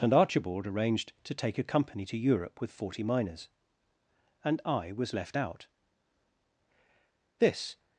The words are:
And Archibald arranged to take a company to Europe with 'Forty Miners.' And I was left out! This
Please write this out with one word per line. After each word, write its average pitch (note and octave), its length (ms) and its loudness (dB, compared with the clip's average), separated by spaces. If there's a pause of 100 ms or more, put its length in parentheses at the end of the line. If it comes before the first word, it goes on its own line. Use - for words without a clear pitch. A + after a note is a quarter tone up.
And A#2 120 4
Archibald G2 520 2
arranged G#2+ 480 0 (120)
to - 100 -6
take - 240 -2
a - 40 -2
company C#3+ 440 -2
to A#2 100 -6
Europe A2+ 420 0
with A2+ 120 -6
'Forty G#2+ 320 -6
Miners.' G#2+ 460 -2 (920)
And D3+ 220 2
I F#2+ 260 0
was A2+ 220 -4
left G2 240 -4
out! A2+ 320 -6 (1700)
This - 380 2 (220)